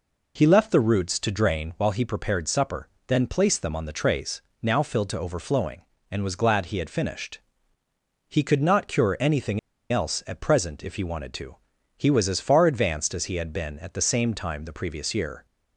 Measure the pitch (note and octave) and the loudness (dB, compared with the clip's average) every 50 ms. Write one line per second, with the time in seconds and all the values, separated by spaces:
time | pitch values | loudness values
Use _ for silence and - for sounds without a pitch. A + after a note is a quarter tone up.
0 | _ _ _ _ _ _ _ - D3 D#3 F3+ G#3 G#3+ - - D3+ A2+ A2 A#2 G2 | _ _ _ _ _ _ _ 4 6 8 8 6 6 6 4 4 6 6 4 2
1 | E2+ - - - - A2 G2 G2 A2 F#2+ D#2+ D#2 D#2 E2 - _ G#2 G#2 F#2+ G#2+ | 2 0 -4 -4 -2 -4 0 2 2 2 2 0 -4 -8 -4 _ 0 0 0 0
2 | B2+ - A2 F2+ - - G2+ F2+ D#2+ - - C#3+ C#3 - F2 C2+ B1+ _ _ _ | -4 -2 -4 -4 -2 -2 -2 -2 -2 -2 0 0 0 -2 -4 -10 -10 _ _ _
3 | _ - B2+ B2+ B2+ A#2 - - G3 G#3 - - - E2 D#2 D#2+ E2 D2+ D2+ - | _ 0 0 0 0 0 0 2 2 2 2 -2 -4 -4 -4 -4 -6 -6 -8 -2
4 | - C3+ F2+ C2+ C#2 - - - _ _ _ _ - A2+ A2 C3+ D3 - - A2+ | 0 0 0 0 -4 -8 -12 -12 _ _ _ _ -2 0 0 0 0 0 -2 -2
5 | G#2 F#2+ - E2+ E2+ F2 E2+ E2+ - - C#3 C3 F#2+ D2 B1 - _ _ _ _ | -2 -2 -4 -6 -6 -6 -6 -8 -4 -2 0 0 0 -2 -6 -12 _ _ _ _
6 | _ _ F#2+ G2+ G2+ G2 F2+ - A2+ A2+ G#2+ G2+ F#2 - G#2+ F#2 E2 - - E3 | _ _ -6 -4 -4 -4 -2 0 2 2 2 2 0 -2 -4 -4 -4 -4 -4 -4
7 | D3+ E2+ - - - - - - _ _ _ _ _ _ _ _ _ _ _ _ | -4 -4 -6 -8 -12 -12 -14 -18 _ _ _ _ _ _ _ _ _ _ _ _
8 | _ _ _ _ _ _ - D#3 C#3+ - D3+ C#3 C#3+ E3+ G3 G3+ - - - - | _ _ _ _ _ _ -2 -2 2 2 2 2 4 2 2 2 0 0 0 2
9 | B2 G2 F2+ - C3 D3 D#3 C3 - - G2+ G#2 _ _ _ _ _ _ A#2+ A2+ | 2 2 2 2 2 2 2 2 0 -2 -4 -4 _ _ _ _ _ _ -2 0
10 | E2 D2+ - - - - F#2 - - - D#3 C3 F2+ E2 D2 - - F2+ - - | 0 -2 -6 -8 -8 -10 -12 -6 2 2 2 2 2 -2 -8 -8 -10 -10 -6 -6
11 | F#2+ E2+ E2 D#2+ C#2 B1+ - - C2+ C2 C2+ _ _ _ _ _ _ _ _ _ | -4 -4 -4 -6 -8 -10 -10 -12 -12 -12 -14 _ _ _ _ _ _ _ _ _
12 | - C#3 D3 A#2+ F#2+ G2 F#2 - - - C#3 D#3+ F3+ E3 C#3 G2+ A2+ F2 D#2 D#2 | 2 4 4 4 2 2 -2 -4 2 4 4 6 6 4 4 2 0 0 0 -2
13 | - - - F2 - - F#2 E2+ E2+ D#2+ D#2 F#2 D#2+ D2+ D2 D2 E2 E2+ _ G2 | -4 -6 -4 -6 -6 -4 -4 -4 -4 -4 -6 -6 -6 -6 -8 -10 -12 -10 _ -4
14 | F2+ - - A#2+ A#2+ A#2 G#2+ - - F2 D#2 D2 D#2 D#2+ - - F#2+ F2 D2 D#2 | -2 0 0 0 0 0 -2 -4 -6 -6 -6 -6 -8 -12 -8 -6 -6 -6 -6 -6
15 | D2 - - A2 E2+ C#2+ C2+ - _ _ _ _ _ _ _ | -8 -4 -2 -2 -4 -4 -6 -14 _ _ _ _ _ _ _